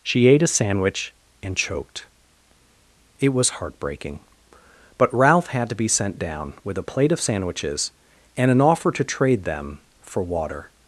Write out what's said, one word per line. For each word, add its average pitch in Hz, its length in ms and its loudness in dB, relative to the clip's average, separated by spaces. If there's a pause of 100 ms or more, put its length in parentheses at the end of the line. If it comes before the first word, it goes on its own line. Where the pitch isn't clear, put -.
She 123 220 2
ate 143 160 8
a 165 60 2
sandwich 98 640 -2 (300)
and 95 120 -8
choked. - 520 -8 (1120)
It 139 140 2
was 127 160 0
heartbreaking, 73 720 -8 (760)
but 127 160 2
Ralph 143 340 4
had 120 220 -4
to 110 60 -6
be 110 120 -2
sent 101 300 -2
down 76 460 -8
with 95 140 -6
a 92 60 -6
plate 147 280 0
of 165 100 0
sandwiches 87 680 -4 (460)
and 127 120 4
an 127 120 6
offer 160 320 2
to - 100 -4
trade 131 400 0
them 73 380 -8 (200)
for - 220 -6
water. 78 480 -6 (160)